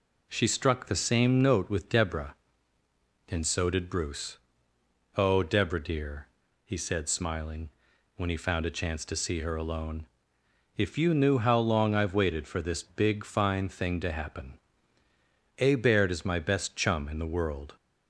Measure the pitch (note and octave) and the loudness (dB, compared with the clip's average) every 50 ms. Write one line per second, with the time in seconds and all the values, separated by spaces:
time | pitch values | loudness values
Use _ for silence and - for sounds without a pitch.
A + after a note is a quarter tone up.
0 | _ _ _ _ _ _ - - B2 A2 - - - C3+ B2 - - - G2 - | _ _ _ _ _ _ -2 -2 0 0 0 2 2 2 2 2 -2 -4 -2 -2
1 | - - A#2+ A#2 A#2+ B2 B2+ C3 C3 C3+ B2+ G2 F2+ - G#2 F#2 - _ - A#2 | 0 2 2 4 4 4 4 4 6 4 4 2 2 0 -4 -4 -2 _ 2 2
2 | A2 F2 E2 D#2 C#2+ C#2+ - _ _ _ _ _ _ _ _ _ _ _ _ _ | 2 2 -2 -8 -8 -10 -14 _ _ _ _ _ _ _ _ _ _ _ _ _
3 | _ _ _ _ _ - F#2+ E2+ D#2+ - - F#2+ F2+ F2+ F2 F#2 F2+ F2+ F#2+ F2+ | _ _ _ _ _ -6 -4 -2 -2 0 0 2 0 2 2 0 -2 -2 -4 -4
4 | D#2+ C#2+ C#2+ - - - - _ _ _ _ _ _ _ _ _ _ _ _ _ | -4 -4 -8 -10 -12 -12 -14 _ _ _ _ _ _ _ _ _ _ _ _ _
5 | _ _ _ - G2 F#2+ F#2+ F#2+ F#2 D#2+ - G#2 G2 D#2+ F2+ E2 D2+ - E2 D#2 | _ _ _ 0 2 4 4 2 2 2 2 2 2 2 0 -4 -4 -4 -6 -6
6 | D2 C#2+ C#2+ D2 - _ _ _ _ _ _ _ _ _ G2 E2+ - - F#2 E2 | -6 -8 -10 -14 -16 _ _ _ _ _ _ _ _ _ -8 -8 -4 -4 -4 -4
7 | D2+ - - - F2 E2 D#2+ D#2+ D#2 D#2 D#2+ D#2+ D#2+ D2+ _ _ _ _ _ _ | -2 -4 -4 -4 -4 -4 -4 -4 -6 -8 -8 -10 -10 -12 _ _ _ _ _ _
8 | _ _ _ - F2+ E2+ E2+ E2 - F#2 F2 E2 D#2+ E2+ - - - E2 D#2+ D2+ | _ _ _ -6 -2 -2 -2 -2 -2 -2 0 0 -2 -2 -4 -4 -4 -4 -4 -6
9 | - - D#2+ - - - F2+ D#2+ D#2 E2+ D#2+ D#2+ D#2+ D#2+ D#2+ D#2+ D#2+ D#2+ D#2+ D#2+ | -6 -6 -6 -6 -4 -4 -4 -4 -2 -4 -4 -4 -4 -4 -4 -4 -4 -6 -6 -8
10 | D#2+ _ _ _ _ _ _ _ _ _ _ _ _ _ _ - G#2 - - C#3+ | -10 _ _ _ _ _ _ _ _ _ _ _ _ _ _ -2 -2 -2 0 0
11 | D#3+ F3 E3 D3 C3+ C#3 C#3 B2 G#2+ B2 A#2+ A#2 A#2 A2+ A2 A2 A2 G#2+ G#2 G#2 | 0 2 4 4 4 4 4 4 4 4 4 4 4 4 4 4 4 4 4 2
12 | G#2 G2 F#2 G#2 G2 F2 D2+ D#2 D2+ - - F#2 D#2 E2+ E2 - - _ _ - | 0 2 2 2 2 2 2 -2 -6 -4 -6 -4 -2 -2 -4 -4 -8 _ _ 0
13 | G#2 G#2+ G#2+ G#2 G#2 - - A2 G2+ G2 G2 F#2+ G2 F#2+ - - F#2+ F2 F2+ E2 | 2 2 2 -2 -8 -4 -2 0 2 2 0 0 -2 -6 -4 -4 -4 -2 -2 -2
14 | F2 F2 D#2+ D#2+ D#2 D#2+ _ - C2+ C2+ C2+ _ _ _ _ _ _ _ _ _ | -2 -4 -4 -4 -8 -8 _ -12 -14 -14 -18 _ _ _ _ _ _ _ _ _
15 | _ _ _ _ _ _ _ _ _ _ _ - C3 C3+ C#3+ B2 G#2+ B2+ A2 G#2 | _ _ _ _ _ _ _ _ _ _ _ 2 2 4 4 4 4 6 6 6
16 | G2+ F2+ F2+ E2 - F#2+ F2 F2 D#2 - G2 F2+ - - _ - - G#2+ F2+ D#2 | 4 4 2 -2 -2 0 -2 0 2 0 0 0 -2 -8 _ -2 0 0 0 0
17 | D2 C#2+ D#2 D#2 E2 D#2+ E2 F2 E2 D#2 D2 C#2 C#2+ D2+ - _ _ _ _ _ | -2 -6 -6 -6 -4 -4 -2 -2 -2 -2 -4 -6 -10 -14 -18 _ _ _ _ _
18 | _ | _